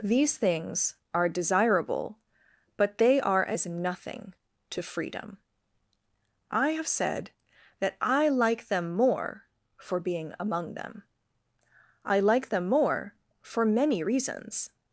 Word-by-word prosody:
These 255 +8 +3
things 175 -8 0 0.2
are 175 +1 +3
desirable, 185 +4 +1 0.6
but 205 0 +1
they 255 +5 +6
are 190 -5 +3
as - - -2
nothing 180 +5 -6 0.4
to - - -4
freedom. - - -8 1.1
I 275 - +2
have 320 0 -4
said - - -1 0.5
that - - -2
I 280 +4 +4
like 235 -5 +2
them 175 -4 -2
more 250 +7 +1 0.3
for 180 - -4
being 170 -3 -5
among 170 -5 -3
them. 215 -3 -11 1.0
I 200 -1 +2
like 220 +6 +3
them 185 -4 -1
more 285 +8 +2 0.3
for 230 -1 -1
many 230 - +2
reasons. 260 - -3
210 Hz, 120 wpm, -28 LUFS, 180-250 Hz, 1.1 s, they